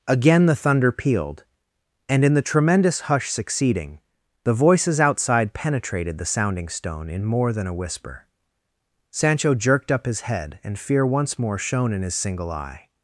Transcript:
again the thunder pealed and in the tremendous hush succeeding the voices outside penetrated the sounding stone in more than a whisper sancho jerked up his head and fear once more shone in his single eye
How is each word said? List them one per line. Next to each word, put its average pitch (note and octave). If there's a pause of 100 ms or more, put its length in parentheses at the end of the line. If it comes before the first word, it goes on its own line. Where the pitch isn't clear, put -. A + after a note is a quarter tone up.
again D#3
the D#3+
thunder C3+
pealed E2+ (640)
and C3+
in C#3+
the C#3+
tremendous E3+
hush -
succeeding F#2 (440)
the A#2+
voices D#3
outside B2
penetrated F2+
the E2+
sounding F#2+
stone D#2+
in F2+
more A#2+
than G#2
a F2+
whisper E2+ (840)
sancho D#3
jerked B2+
up C3
his A#2
head E2
and G2+
fear C3+
once C#3
more G#2+
shone B2+
in G2
his F#2
single F2+
eye C#2 (140)